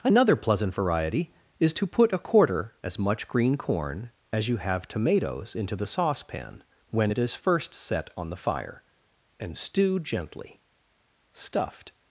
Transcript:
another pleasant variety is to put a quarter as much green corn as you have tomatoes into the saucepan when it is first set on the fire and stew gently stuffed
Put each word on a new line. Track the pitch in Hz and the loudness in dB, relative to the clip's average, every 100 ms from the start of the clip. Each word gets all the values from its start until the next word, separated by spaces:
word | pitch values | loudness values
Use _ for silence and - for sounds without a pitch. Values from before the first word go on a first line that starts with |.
another | 180 214 240 | 6 6 6
pleasant | 139 - 101 101 | 4 4 2 2
variety | 95 95 82 80 113 170 _ _ _ | 0 0 0 0 -2 -4 _ _ _
is | 160 | 0
to | - | 2
put | 190 - 226 | -2 4 2
a | 185 | 2
quarter | - 220 165 87 101 _ | 4 4 6 2 -4 _
as | 92 - | -6 -2
much | 98 110 - | 0 -2 -2
green | 123 120 | 0 2
corn | 139 - 92 73 76 117 _ _ | 0 0 -2 -2 -6 -10 _ _
as | 110 107 | -2 0
you | 113 | -2
have | 98 92 - | -2 -4 -4
tomatoes | 110 120 196 87 65 107 | -2 0 0 0 -6 -8
into | 92 101 | -6 -4
the | 101 104 | -4 -4
saucepan | - 170 139 - 71 55 - _ _ _ | 0 0 -2 -8 -10 -10 -16 _ _ _
when | 113 107 | 2 4
it | 107 | 2
is | 120 | 0
first | - - 170 - | 0 0 0 -2
set | - - 87 - | -12 -4 -4 -4
on | - 82 | -8 -8
the | 85 | -4
fire | - 76 50 - _ _ _ _ _ _ | -4 -4 -8 -14 _ _ _ _ _ _
and | 101 85 | -10 -8
stew | - - 196 185 | -4 0 2 0
gently | 151 104 78 - - - _ _ _ _ _ _ _ | -2 -4 -6 -12 -16 -20 _ _ _ _ _ _ _
stuffed | - - 202 - - - _ _ | -16 -6 -4 -4 -8 -20 _ _